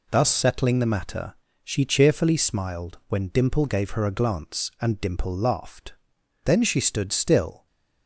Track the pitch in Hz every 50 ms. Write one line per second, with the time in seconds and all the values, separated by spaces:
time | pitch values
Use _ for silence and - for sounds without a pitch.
0 | _ _ - 117 139 - - - - 127 - - 135 127 123 127 120 113 110 95
1 | - - - 90 87 92 - _ _ _ _ _ _ - - 143 135 - - -
2 | 139 151 147 - 165 160 165 151 - - - 101 92 92 87 85 87 85 - -
3 | _ _ 110 98 95 90 - 123 127 127 - 147 151 131 - 98 104 - - 113
4 | 104 101 98 - 120 117 101 80 73 _ - - - - _ _ 117 117 110 -
5 | - 92 90 85 - 92 90 92 107 123 107 82 - - - - _ - - _
6 | _ _ _ _ _ _ _ _ _ 127 156 226 240 - - - - - - 110
7 | 98 92 - - - - 165 113 85 - - - _ _ _ _ _ _ _ _
8 | _